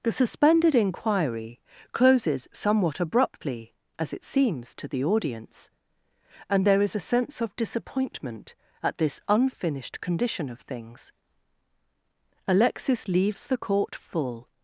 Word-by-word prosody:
The 230 - +1
suspended 310 +7 +4
inquiry 180 - 0 0.3
closes 235 - +4
somewhat 205 -7 +1
abruptly 155 - -1 0.2
as 160 - -1
it - - -8
seems 200 - 0
to - - -7
the 130 -2 -3
audience, 150 - -2 0.8
and 195 -1 +2
there 200 -1 +5
is 205 +1 +2
a 205 - +2
sense 250 +5 +1
of 230 -4 -4
disappointment 230 - -4 0.3
at - - -2
this 155 -3 +1
unfinished 205 - 0
condition 175 - -2
of 120 0 -12
things. 120 -3 -10 1.4
Alexis 225 +3 +2
leaves 195 +3 +1
the 260 -2 0
court 200 -3 -1
full 125 -8 -6
195 Hz, 125 wpm, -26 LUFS, -, 1.4 s, there